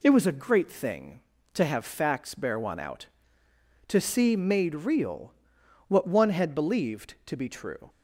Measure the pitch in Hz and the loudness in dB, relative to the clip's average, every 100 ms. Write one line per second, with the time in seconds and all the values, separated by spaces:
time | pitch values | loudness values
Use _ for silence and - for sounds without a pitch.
0 | 277 262 185 139 - 214 165 - 123 80 | 6 6 4 -4 2 2 2 -6 -6 -6
1 | 67 - _ _ _ - 160 131 - - | -12 -20 _ _ _ -2 0 0 -6 -2
2 | 151 135 - - 135 110 110 85 73 - | -2 -2 -6 -6 -4 -4 -6 -6 -10 -12
3 | - _ _ _ _ _ _ _ - 196 | -18 _ _ _ _ _ _ _ -2 -2
4 | - - 240 220 185 202 175 151 196 311 | 0 2 2 2 2 0 0 -2 -2 0
5 | 110 76 - _ _ _ _ _ _ 190 | -2 -6 -12 _ _ _ _ _ _ 2
6 | 175 202 220 180 170 143 151 233 127 107 | 4 4 4 2 0 0 0 0 -2 -6
7 | - - - 127 123 - 98 69 - _ | -12 -20 -12 -8 -6 -8 -12 -12 -16 _